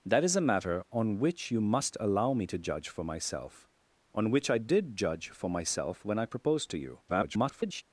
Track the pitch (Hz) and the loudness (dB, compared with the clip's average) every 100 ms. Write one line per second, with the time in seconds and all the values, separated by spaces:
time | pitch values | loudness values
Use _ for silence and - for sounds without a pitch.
0 | 95 117 175 190 151 95 90 87 - 120 | 4 4 4 2 4 2 2 -2 -2 -2
1 | 113 101 147 170 - 117 107 120 - - | 0 2 0 -2 -2 0 2 2 0 -2
2 | 107 98 123 131 90 98 85 76 - - | 2 2 2 0 -2 -4 -4 -4 -6 -6
3 | 82 80 - 71 64 - - _ _ _ | -6 -4 -6 -6 -10 -16 -20 _ _ _
4 | _ 107 110 135 - 117 113 190 170 101 | _ -2 2 2 2 0 2 0 0 -2
5 | 92 82 - - 95 87 82 - 73 90 | 0 -2 -8 -6 -2 -2 -2 -2 -4 -6
6 | 101 107 113 123 147 156 - 85 65 62 | -2 -2 -2 -2 0 0 -2 -6 -8 -12
7 | _ 90 73 104 135 - 214 - - | _ 0 0 2 0 0 -6 -6 -14